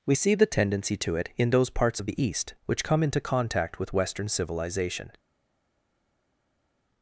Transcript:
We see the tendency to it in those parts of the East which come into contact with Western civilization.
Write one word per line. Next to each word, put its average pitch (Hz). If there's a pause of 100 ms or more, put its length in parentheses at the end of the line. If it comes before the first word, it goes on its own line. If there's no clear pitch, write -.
We 139
see 202
the 214
tendency 101
to 85
it -
in 120
those 127
parts -
of 98
the -
East - (120)
which -
come 156
into 147
contact 113
with -
Western 95
civilization. 87 (1900)